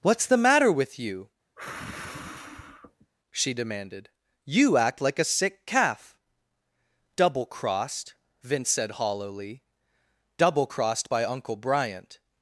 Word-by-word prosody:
"What's 220 +6 +3
the 255 - +5
matter 260 +2 +7
with 135 -3 -2
you?" 100 -6 -9 2.0
she 135 - 0
demanded. 100 -5 -8 0.4
"You 270 - +4
act 115 +3 +2
like 135 +2 -1
a 165 - +3
sick 195 +3 0
calf." 260 +2 0 1.0
"Double 160 -9 +2
crossed," - - -5 0.3
Vince 130 -1 -2
said 110 -2 -1
hollowly. 100 +4 -6 0.7
"Double 160 -5 +3
crossed 110 -2 -2
by 115 - 0
Uncle 125 -2 -6
Bryant. 125 -4 -3
130 Hz, 110 wpm, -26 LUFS, 110-175 Hz, 2.0 s, matter